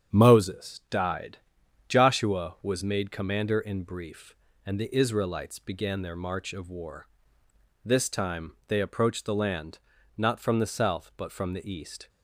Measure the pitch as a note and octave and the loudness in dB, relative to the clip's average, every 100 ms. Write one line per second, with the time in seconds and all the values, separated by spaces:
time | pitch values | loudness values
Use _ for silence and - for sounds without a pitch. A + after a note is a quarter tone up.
0 | _ G2+ A#2+ A#2 F#2+ F2 - - _ G#2 | _ 8 10 10 6 -8 -16 -18 _ -2
1 | F2+ D#2+ - - _ _ _ _ _ B2+ | -2 -4 -10 -18 _ _ _ _ _ 6
2 | C3 - A2 F#2+ F2 - G2 F2+ G2 G2+ | 6 4 0 -2 -4 -8 -6 -4 -2 -2
3 | G2+ - G2 G2+ G#2+ G#2+ G#2 G2 F2 F2+ | -4 -6 -4 -2 0 -2 -2 -8 -6 -10
4 | E2+ - - _ _ _ - G2+ A2+ C3+ | -12 -16 -20 _ _ _ -6 -6 -2 0
5 | C3 G#2+ F#2+ E2 C#2+ - - F#2+ G2+ G2 | 2 2 0 -4 -8 -12 -10 -4 -4 -4
6 | F2+ E2+ F2+ F#2+ - G2 F2+ F2+ D#2+ D2 | -6 -6 -4 -6 -6 -12 -10 -10 -10 -12
7 | - _ _ _ _ _ _ _ G#2 B2+ | -20 _ _ _ _ _ _ _ 0 0
8 | - - F#2+ E2+ D#2+ - _ G#2 F#2+ - | 0 -4 -4 -4 -10 -14 _ -2 -2 0
9 | A#2 - - G#2 G#2 E2+ D#2 - _ _ | 0 0 -4 0 0 -2 -8 -18 _ _
10 | _ - A2 A2+ - A2+ G#2+ - G#2+ E2 | _ -2 -2 0 0 0 0 0 0 0
11 | - - F2 - F#2+ F#2 - F2 - - | -8 -12 -12 -6 -6 -6 -8 -10 -12 -18
12 | - _ | -20 _